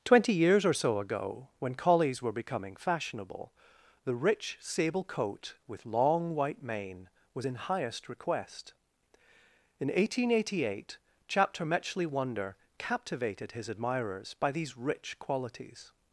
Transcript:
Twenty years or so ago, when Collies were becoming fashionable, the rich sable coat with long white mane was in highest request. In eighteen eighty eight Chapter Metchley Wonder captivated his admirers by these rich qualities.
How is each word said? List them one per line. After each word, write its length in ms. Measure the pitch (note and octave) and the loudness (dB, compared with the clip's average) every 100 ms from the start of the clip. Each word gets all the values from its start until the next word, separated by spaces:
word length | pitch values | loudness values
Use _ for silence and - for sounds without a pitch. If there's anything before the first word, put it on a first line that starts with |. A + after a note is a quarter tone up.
Twenty 300 | - A#3+ G#3 | 10 8 8
years 320 | F#3 E3 G3+ | 6 8 8
or 80 | F#3+ | 6
so 240 | D#3 C3+ G#2 | 4 2 0
ago, 520 | G2+ G#2+ G2 G#2+ C3 _ | 0 -2 -2 -6 -14 _
when 160 | C3 | -6
Collies 480 | C3 F3+ E3+ D3+ B2 | 0 4 6 4 0
were 80 | A#2+ | -4
becoming 440 | G#2+ - A#2+ G2 | -4 -4 -6 -6
fashionable, 760 | F#2+ - E3 - A2+ F#2 - - _ - - - _ | -6 -2 -2 -2 -8 -10 -12 -12 _ -20 -20 -20 _
the 120 | - | -4
rich 420 | A#2+ E3+ A3 - - | 0 2 0 -4 -12
sable 440 | - - D#3+ F#3+ | -6 0 0 0
coat 500 | - - G#2+ - - - - | -4 -2 -2 -2 -14 -18 -14
with 180 | G#2 | -12
long 480 | A#2 A2 C3+ E3+ E3+ | -2 2 4 4 0
white 300 | D#3 C#3+ - | -2 -2 -4
mane 460 | B2 A2 G2 F#2 F#2 _ _ | -6 -6 -6 -12 -16 _ _
was 120 | C3+ | -6
in 120 | C3 B2 | -4 -4
highest 520 | - F#3 A#2+ - - | -2 -2 -2 -6 -12
request. 640 | A#2+ - D3 F#2+ - - _ _ _ _ _ _ - _ _ _ _ | -8 -2 -2 -4 -16 -18 _ _ _ _ _ _ -20 _ _ _ _
In 100 | C#3 | 0
eighteen 400 | E3 G#3+ - A#3+ | 2 2 2 2
eighty 380 | A3+ G#3+ G3 A#2+ | 2 2 -2 -2
eight 300 | G2+ - - _ _ - | -4 -10 -20 _ _ -2
Chapter 380 | G3 F#3+ - | 2 2 0
Metchley 420 | D#3+ E3+ - F#3+ E3+ | -2 -2 -2 -4 -2
Wonder 480 | C3+ C3 G#2+ G2 - _ _ | 0 -2 -2 -4 -6 _ _
captivated 720 | - A#3+ - C#3+ A#2+ F#2 G#2+ | -6 -6 -4 -4 -2 -4 -10
his 180 | A#2 A#2 | -8 -8
admirers 680 | G#2 A#2+ B2+ A2 F#2+ A2 - | -4 -2 0 -2 -6 -10 -2
by 140 | D3 | -2
these 240 | C#3+ D3+ A#2+ | -2 -6 -6
rich 420 | C3 - - - | -4 -4 -8 -10
qualities. 720 | - C3+ B2 - - - - _ _ | -4 -4 -4 -10 -16 -16 -20 _ _